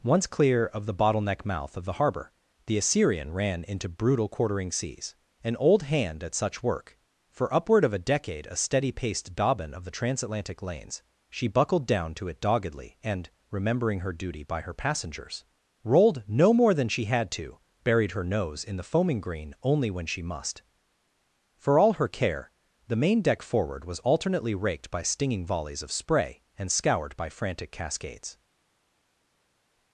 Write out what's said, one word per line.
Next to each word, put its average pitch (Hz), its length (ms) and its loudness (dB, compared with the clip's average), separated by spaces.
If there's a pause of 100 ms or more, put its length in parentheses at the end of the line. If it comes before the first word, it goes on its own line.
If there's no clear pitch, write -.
Once 160 220 4
clear 127 400 4
of 104 220 -6
the 107 60 -4
bottleneck 104 520 2
mouth 80 320 -4
of 90 80 -8
the 95 140 -6
harbour, 123 320 0 (340)
the 110 120 0
Assyrian 98 540 2
ran 92 320 -2
into 98 240 -6
brutal 110 400 2
quartering 101 440 -2
seas. - 440 -8 (280)
An 117 140 -2
old 175 260 4
hand 110 400 -2
at 82 100 -8
such - 300 -4
work, 110 340 -4 (320)
for - 240 -2
upward 180 320 4
of 110 80 0
a 98 80 -4
decade 87 460 -2
a 90 80 -12
steady 131 360 0
paced 98 440 -6
Dobbin 101 400 0
of 90 100 -12
the 92 60 -8
transatlantic 107 720 -4
lanes, 73 400 -8 (260)
she - 180 -4
buckled 139 380 4
down 85 300 0
to 95 120 -6
it 85 140 -8
doggedly 92 600 -2
and, 95 260 -4 (220)
remembering 110 480 0
her 92 120 -4
duty 82 320 -6
by 82 180 -4
her 85 120 -10
passengers, - 720 -6 (380)
rolled 147 440 6
no 131 240 6
more 233 220 6
than 135 160 2
she 113 160 -2
had 113 240 0
to, 69 300 -10 (240)
buried 113 300 4
her 95 100 -4
nose 87 400 -2
in 98 140 -6
the 90 120 -8
foaming 160 320 2
green 78 400 -8
only 135 300 2
when 87 160 -4
she - 160 -6
must. 85 400 -8 (960)
For 139 200 2
all 202 160 6
her 143 140 0
care, 78 440 -2 (360)
the 113 120 0
main 202 220 4
deck 139 220 0
forward 73 420 -2
was 87 140 -8
alternately 135 560 0
raked 92 360 -4
by 87 120 -6
stinging 117 420 -2
volleys 78 380 -4
of 73 100 -10
spray 95 480 -2 (180)
and 95 140 -4
scoured 90 460 0
by 82 100 -4
frantic - 420 -6
cascades. - 680 -10 (1600)